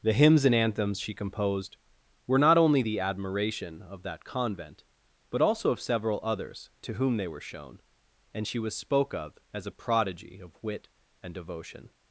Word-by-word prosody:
The 110 0 +3
hymns 150 +4 +8
and 125 -3 +7
anthems 105 -3 +1
she 105 - -5
composed 100 -1 -4 0.5
were 130 +1 +3
not 160 +4 +8
only 155 -5 +6
the 110 -5 -1
admiration 95 -2 -3
of 95 0 -15
that - - -8
convent, 100 -12 -6 0.5
but - - -2
also - - +3
of - - -3
several 110 -3 -1
others 110 -2 -5
to - - -7
whom 130 -2 +1
they 100 -3 -3
were 80 - -9
shown, - - -13 0.5
and 105 -1 -5
she 115 +3 -3
was 110 -2 -4
spoke 140 -1 0
of - - -8
as - - -7
a - - -7
prodigy 95 -5 -2
of 90 -4 -18
wit 105 -2 -7 0.3
and 90 - -10
devotion. 85 -2 -11
105 Hz, 180 wpm, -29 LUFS, 95-120 Hz, 0.5 s, hymns